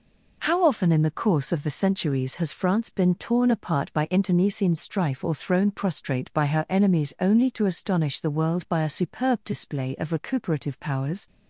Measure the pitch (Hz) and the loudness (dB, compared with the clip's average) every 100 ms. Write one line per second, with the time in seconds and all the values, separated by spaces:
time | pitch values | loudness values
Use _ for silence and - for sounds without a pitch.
0 | _ _ _ _ - 349 349 233 175 160 | _ _ _ _ 0 4 4 4 2 4
1 | 156 - 226 156 - 151 147 - 190 190 | 2 0 2 2 0 -2 -2 0 0 0
2 | 156 135 131 - 165 - 185 208 - - | 0 -2 -2 -2 -4 -2 0 0 -2 0
3 | 180 175 - 240 247 233 - 151 - 156 | 2 0 0 0 2 0 0 -2 0 -2
4 | 151 185 190 175 196 - 190 165 - 202 | 0 0 2 2 2 2 0 0 -2 -2
5 | 160 131 170 156 - 180 202 - 196 - | -2 -2 -4 -4 -2 0 0 0 -4 -2
6 | - 127 - - 143 156 - 190 202 170 | -2 -4 -2 -2 0 0 0 2 2 2
7 | 147 - 185 220 254 - 202 180 - 180 | 0 -2 2 2 2 0 -2 -2 -2 0
8 | 151 - 160 147 160 170 - 165 156 - | 0 -2 -2 0 0 -2 -2 -2 0 -2
9 | 180 - 262 240 - 143 - 139 131 - | -4 -2 -2 0 -2 -4 -4 -4 -4 -6
10 | 151 160 - 262 - 151 151 - 156 135 | -4 -4 -4 -4 -2 -4 -4 -6 -4 -4
11 | 135 185 - _ | -2 -6 -8 _